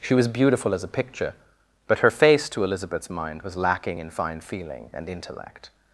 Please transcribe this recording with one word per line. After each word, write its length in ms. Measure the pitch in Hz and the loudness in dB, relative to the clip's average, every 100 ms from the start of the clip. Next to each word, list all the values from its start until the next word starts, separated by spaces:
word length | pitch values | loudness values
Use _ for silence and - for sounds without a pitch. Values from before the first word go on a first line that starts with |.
She 140 | - | 4
was 120 | 131 120 | 4 4
beautiful 460 | 117 135 123 107 | 4 4 4 0
as 100 | 92 | -2
a 40 | 90 | -4
picture; 480 | - 123 - 78 - _ _ _ _ - | -6 -6 -6 -6 -6 _ _ _ _ -2
but 120 | 110 | 4
her 100 | 117 | 4
face, 400 | - 151 147 - | 6 6 6 2
to 140 | - | -4
Elizabeth's 460 | 95 95 95 82 - | -2 -2 -4 -8 -6
mind, 340 | 87 78 78 | -8 -8 -8
was 120 | 95 | -10
lacking 440 | 90 92 90 - 87 | -2 0 0 -4 -8
in 120 | 80 | -8
fine 300 | - 82 80 | -6 -6 -6
feeling 480 | - 98 80 64 62 | -10 -10 -10 -12 -12
and 160 | - 82 | -12 -10
intellect. 600 | 87 - - - - - _ _ | -10 -12 -14 -16 -20 -20 _ _